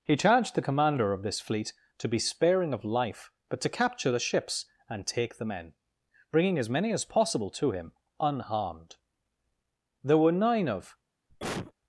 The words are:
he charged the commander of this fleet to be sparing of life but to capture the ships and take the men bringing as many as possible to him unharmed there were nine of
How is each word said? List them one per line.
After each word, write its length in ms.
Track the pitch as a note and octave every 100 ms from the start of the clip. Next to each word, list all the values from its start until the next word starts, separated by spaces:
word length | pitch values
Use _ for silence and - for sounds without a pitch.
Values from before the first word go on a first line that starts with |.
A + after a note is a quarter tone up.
he 120 | -
charged 400 | D3 F#3 B3 G#3+
the 60 | -
commander 520 | C#3 C#3 D3+ C#3+ G2+
of 100 | G2
this 160 | G2+ -
fleet 340 | - G#2+ A2 - _ _
to 80 | A#2+
be 120 | A2+
sparing 540 | - - E3 F#3 E3+
of 100 | A2+
life 480 | G#2+ A#2 A#2 - - _ _
but 120 | -
to 80 | -
capture 420 | - B3 - C#3
the 80 | A#2+
ships 460 | - E3+ - - - _ _
and 160 | G#2+
take 320 | F#2+ - A#2 -
the 80 |
men 280 | A2 F#2+ E2 _ _ _ _ _ _
bringing 260 | D#3 F#3+ E3+
as 120 | A2
many 220 | C3+ A3
as 140 | F#3
possible 460 | - A3 A3 C3+ G2
to 200 | - C#3+
him 200 | F#2+ D#2+ _ _ _
unharmed 760 | D3 C#3 G2 G#2+ F#2 E2 E2 - _ _ _ _ _ _ _ _ _ _
there 140 | C3 D#3
were 140 | D#3+
nine 360 | F3 A3+ A3+ D#3+
of 280 | F#2+ - - _ _ _ _ - - - _